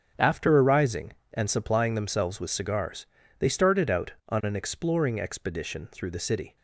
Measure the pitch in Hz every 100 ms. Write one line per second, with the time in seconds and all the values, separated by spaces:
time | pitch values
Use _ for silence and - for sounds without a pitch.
0 | _ - 135 160 165 147 131 143 143 90
1 | - - _ - 101 117 - 110 117 110
2 | 104 107 90 95 87 - 95 104 85 -
3 | - _ _ _ 151 - 190 196 131 90
4 | - - _ 110 104 101 - - 165 165
5 | 143 110 92 - 92 80 78 76 76 -
6 | 92 87 - 107 73 _